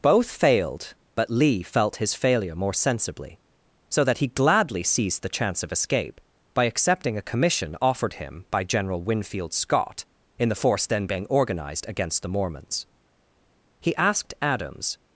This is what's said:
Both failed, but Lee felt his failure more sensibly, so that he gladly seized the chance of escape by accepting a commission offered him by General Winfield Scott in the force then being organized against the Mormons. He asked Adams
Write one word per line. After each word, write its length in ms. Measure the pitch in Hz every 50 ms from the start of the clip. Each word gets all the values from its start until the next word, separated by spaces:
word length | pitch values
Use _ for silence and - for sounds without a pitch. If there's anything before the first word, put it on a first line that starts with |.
Both 300 | - 139 175 233 240 -
failed, 640 | - - - 147 127 104 87 71 64 - - - - _ _ _ _
but 140 | - 113 -
Lee 320 | 117 120 151 151 120 92
felt 360 | 87 - - 120 107 104 -
his 180 | - 110 101 -
failure 400 | - - 131 127 117 101 87 80
more 180 | 85 95 98 92
sensibly, 680 | - - 139 120 113 - - 80 - 71 - - _ _ _ _ _ _ _ _ _ _ _
so 140 | - 151 139
that 140 | 127 117
he 100 | - 147
gladly 540 | 123 - - 131 151 185 220 208 - 104 90
seized 400 | 87 - - - 110 92 - -
the 140 | - 95 -
chance 260 | - 120 101 87 -
of 100 | - 76
escape 480 | 90 - - - 139 123 82 60 - - _ _ _ _ _ _ _
by 100 | 123 123
accepting 540 | 117 - - - 180 185 - - 127 107
a 100 | 104 -
commission 500 | - - 117 147 175 - - 92 76 80 -
offered 320 | - 131 127 - - 104 -
him 320 | - 76 69 69 85 - _
by 140 | - 98 95
General 400 | 92 - 107 98 95 92 87 87
Winfield 500 | 104 113 110 101 - - 95 87 80 -
Scott 500 | - - - 147 123 - - - - - _ _ _ _ _ _ -
in 100 | 120 113
the 60 | 107
force 320 | - - 127 104 95 -
then 180 | - 117 104 98
being 220 | 90 98 92 101
organized 600 | - 135 139 131 113 98 85 73 71 76 - -
against 360 | - 95 - 95 82 - - -
the 60 | 87
Mormons. 580 | 92 101 98 90 78 71 71 _ - - - _ _ _ _ _ _ _ _ _ _ _ _ _ _ _ _ _ _ _
He 160 | - 170 165
asked 380 | - 170 202 208 - - _ - _
Adams 560 | 143 147 135 - 82 69 - - - - - _ _ _ _